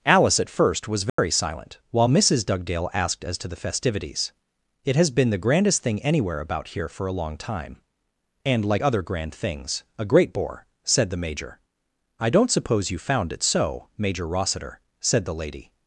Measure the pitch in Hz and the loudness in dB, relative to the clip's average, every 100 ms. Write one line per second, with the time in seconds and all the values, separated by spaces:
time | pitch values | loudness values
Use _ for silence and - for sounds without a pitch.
0 | 139 185 120 - 98 - 139 80 - 104 | 6 6 6 4 -2 2 2 2 -4 -4
1 | 98 - 87 - 82 73 - - _ 117 | -2 -2 0 0 -2 -8 -14 -20 _ 2
2 | 117 156 - 143 101 95 90 85 85 98 | 6 6 6 2 0 -2 0 -2 -2 -2
3 | 87 - 80 87 90 87 92 - 131 101 | -2 -2 -6 -8 -8 -8 -6 -2 -2 -2
4 | 76 - - _ _ _ _ _ - 135 | -6 -6 -8 _ _ _ _ _ 0 2
5 | 175 123 123 101 110 156 202 - 123 104 | 4 4 2 2 2 2 2 0 -2 -2
6 | 139 165 95 76 78 80 - 101 80 - | 0 0 0 -4 -4 -6 -6 -8 -8 -6
7 | 95 92 78 78 - 101 69 64 _ _ | -4 -2 -4 -6 -8 -8 -8 -16 _ _
8 | _ _ _ _ 139 120 101 104 143 110 | _ _ _ _ 0 0 2 0 2 0
9 | 85 87 80 - 107 73 67 - _ - | -2 -4 -4 -6 -6 -6 -8 -10 _ -10
10 | 104 147 165 104 69 62 _ _ - - | 4 4 4 -2 -4 -8 _ _ -2 0
11 | 101 90 82 73 67 - _ _ _ _ | 2 -2 -4 -6 -10 -16 _ _ _ _
12 | _ _ 113 160 247 - - 110 98 87 | _ _ 2 4 4 0 2 0 0 -4
13 | - 135 82 - - 180 92 62 - - | -2 -2 -2 -2 0 2 0 -4 -12 -4
14 | 101 90 82 92 98 - 69 - _ _ | -2 -2 -2 -2 -2 -4 -8 -14 _ _
15 | - 117 90 80 78 71 - _ | 0 0 0 -6 -6 -8 -16 _